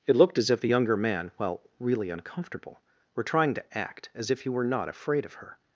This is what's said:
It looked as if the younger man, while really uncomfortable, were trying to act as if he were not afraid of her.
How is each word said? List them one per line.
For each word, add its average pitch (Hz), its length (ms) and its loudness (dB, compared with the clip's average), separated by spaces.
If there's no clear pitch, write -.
It 135 80 6
looked 175 220 6
as 113 120 2
if 123 140 2
the 120 80 0
younger 117 300 4
man, 98 400 -2
while 92 260 -4
really 120 320 -2
uncomfortable, - 720 -10
were 120 80 -4
trying 156 320 2
to - 240 -8
act - 360 -10
as 113 160 -6
if 131 120 0
he - 60 -4
were 123 160 -2
not 120 240 -2
afraid 147 360 -2
of - 100 -16
her. - 240 -18